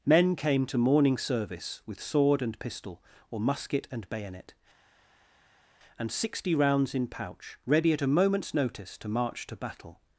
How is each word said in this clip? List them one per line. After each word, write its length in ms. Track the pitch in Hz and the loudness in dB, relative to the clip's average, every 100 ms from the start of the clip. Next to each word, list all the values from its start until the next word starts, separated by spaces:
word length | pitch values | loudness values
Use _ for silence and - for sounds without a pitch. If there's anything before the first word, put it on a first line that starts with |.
Men 300 | - 160 185 | 6 6 6
came 300 | 175 156 135 | 2 2 2
to 140 | 131 123 | 2 2
morning 360 | 120 147 139 | 4 6 6
service 680 | 127 - 120 98 87 - - | 2 -2 -2 -2 -8 -10 -14
with 160 | - 104 | -12 -12
sword 400 | - 151 143 143 | -2 2 4 2
and 160 | 123 107 | 0 -6
pistol, 460 | 113 - 101 85 _ - _ | -10 -10 -12 -14 _ -20 _
or 100 | 110 | -2
musket 480 | 113 135 - 135 - | -2 -2 -4 -4 -4
and 180 | 120 101 | -10 -6
bayonet, 460 | 110 101 92 - _ _ _ _ _ _ _ _ _ _ _ _ _ - - | -8 -8 -12 -16 _ _ _ _ _ _ _ _ _ _ _ _ _ -20 -8
and 140 | 110 | -6
sixty 420 | - - - 185 | -4 -6 -4 -2
rounds 400 | 156 143 139 135 | 2 4 4 2
in 140 | 135 120 | -2 -4
pouch, 500 | - 95 90 - - - | -6 -10 -10 -18 -14 2
ready 260 | 156 160 | 2 4
at 100 | 156 | 2
a 60 | 135 | 2
moment's 460 | 151 196 196 170 | 2 2 0 -2
notice 420 | 151 127 - 95 - | -2 -2 -4 -16 -10
to 100 | 107 | -4
march 400 | 113 120 - - | -2 -2 -6 -12
to 80 | 107 | -10
battle. 460 | 123 - 85 85 _ | -10 -10 -18 -20 _